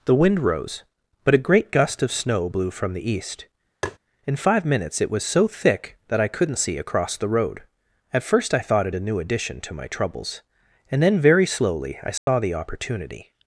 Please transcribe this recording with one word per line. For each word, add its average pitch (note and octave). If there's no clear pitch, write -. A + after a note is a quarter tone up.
The B2+
wind F#3
rose, E2
but C3+
a C#3
great F3
gust -
of B2+
snow G2
blew F#2
from F#2
the F2+
east. -
In C#3
five F#3+
minutes A#2
it -
was G#2
so G3+
thick -
that A2
I G#2+
couldn't D#3
see E2
across F2
the G2+
road. A2
At B2+
first -
I C3
thought G#2
it F2+
a F#2
new G2+
addition -
to -
my C#2
troubles, -
and C#3
then G3
very D#3+
slowly D#2+
I -
saw B2+
the G2
opportunity. E2